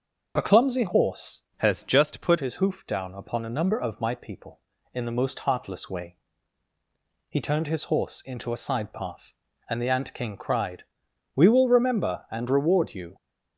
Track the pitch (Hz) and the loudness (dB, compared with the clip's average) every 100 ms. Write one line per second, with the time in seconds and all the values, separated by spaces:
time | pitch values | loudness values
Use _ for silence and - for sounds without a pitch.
0 | _ _ _ - - 214 269 247 185 165 | _ _ _ -4 6 6 6 0 2 2
1 | 104 - - - _ _ 110 95 - 131 | 2 -2 -14 -16 _ _ 2 2 2 4
2 | 156 - - 170 131 - 196 - - 101 | 4 -2 0 2 0 -2 -2 -2 -6 -4
3 | 92 95 - 117 113 127 185 220 117 104 | -4 -10 -4 -4 -2 -2 0 0 -2 -2
4 | 113 127 - 95 92 - _ _ _ 127 | -4 -4 -8 -12 -14 -20 _ _ _ -6
5 | 120 117 131 - - 127 - 95 - 90 | -2 0 0 0 -2 -2 -4 -10 -6 -6
6 | 87 _ _ _ _ _ _ _ _ _ | -8 _ _ _ _ _ _ _ _ _
7 | _ _ _ 147 - 151 151 156 - 151 | _ _ _ -6 -2 -2 -2 -4 0 -2
8 | 98 - - 123 120 117 - 127 107 - | -2 -8 -10 -8 -6 -4 -2 -2 -4 -8
9 | 90 - - _ _ _ - 117 120 127 | -10 -10 -20 _ _ _ -8 -4 0 -2
10 | 135 - 120 101 - 120 98 90 - _ | -4 -6 -8 -8 -4 -2 -2 -8 -20 _
11 | _ _ _ - 180 254 254 240 254 233 | _ _ _ 4 6 6 6 4 2 0
12 | 98 87 - 113 120 139 151 185 - 95 | -2 -4 -8 -6 0 0 2 2 0 -6
13 | 85 78 _ _ _ | -12 -14 _ _ _